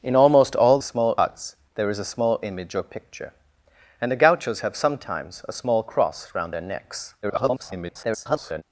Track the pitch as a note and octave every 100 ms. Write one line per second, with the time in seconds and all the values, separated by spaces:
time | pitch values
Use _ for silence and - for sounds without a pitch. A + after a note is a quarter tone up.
0 | B2+ B2+ C#3+ C#3+ C3 - A#2+ C#3 - A#2
1 | A#2 - F2+ - - _ _ - G#2 G2+
2 | F#2+ - A#2 A2+ G#2 F#2 F2 G2 - -
3 | _ - - _ _ _ _ _ _ _
4 | B2 B2+ D3+ E3+ - G#2+ G#2+ - D3 C#3+
5 | - E2 D2 - - - B2+ A2+ A2 -
6 | E2+ - - F#2+ E2+ E2 F2+ G2 _ -
7 | - _ G#2 - C3+ C3 - F#2 F2 -
8 | A#2 A2 - D3 - D#2+ -